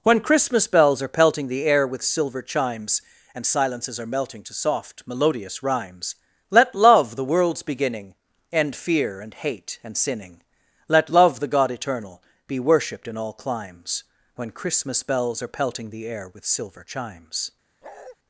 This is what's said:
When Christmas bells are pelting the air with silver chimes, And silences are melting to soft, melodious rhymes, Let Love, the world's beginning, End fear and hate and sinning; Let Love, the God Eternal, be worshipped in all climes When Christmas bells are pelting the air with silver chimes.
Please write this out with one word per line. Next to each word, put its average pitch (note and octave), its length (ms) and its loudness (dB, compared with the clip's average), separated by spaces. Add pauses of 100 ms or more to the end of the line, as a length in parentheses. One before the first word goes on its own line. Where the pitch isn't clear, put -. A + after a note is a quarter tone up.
When A3+ 160 6
Christmas B3 460 2
bells D3 380 6
are C3 80 -8
pelting D#3 340 2
the C3 180 -4
air D3 220 4
with B2+ 160 -6
silver C3 400 -2
chimes, A#2+ 600 -4 (340)
And A#2+ 100 -8
silences B2 540 -2
are A2+ 80 -8
melting B2 360 -6
to - 100 -16
soft, - 520 -4
melodious B2 560 0
rhymes, G#2 540 -4 (340)
Let A#3 240 4
Love, F#3+ 420 8
the C3 100 -2
world's E3+ 360 2
beginning, A#2+ 540 -4 (360)
End D3+ 240 0
fear B2 460 0
and G#2+ 140 -14
hate - 480 -8
and A2 120 -12
sinning; G2 460 -4 (480)
Let D#3+ 220 4
Love, E3 280 6
the C#3 80 -4
God C3+ 220 2
Eternal, A2+ 540 -8 (240)
be C3+ 120 -4
worshipped C3+ 480 0
in A2 80 -10
all A2 180 -6
climes G2 680 -8 (320)
When A#2 160 -8
Christmas - 520 -4
bells B2 400 -2
are A#2+ 60 -8
pelting A#2+ 400 -4
the A2 180 -10
air G#2 260 -8
with G2+ 120 -20
silver - 380 -6
chimes. G2 680 -10 (800)